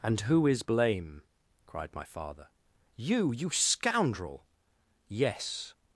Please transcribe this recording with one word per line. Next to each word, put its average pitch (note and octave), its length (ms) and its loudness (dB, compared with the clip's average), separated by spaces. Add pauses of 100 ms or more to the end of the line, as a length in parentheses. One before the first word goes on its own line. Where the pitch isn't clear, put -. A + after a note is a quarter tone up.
"And A2 180 0
who D3+ 260 4
is C3 160 2
blame?" G2 600 0 (440)
cried D#2+ 280 -10
my D2+ 100 -8
father. D2+ 480 -10 (460)
"You, F3 360 0
you C#3 180 -4
scoundrel!" A#2+ 960 0 (640)
"Yes. - 640 -2 (240)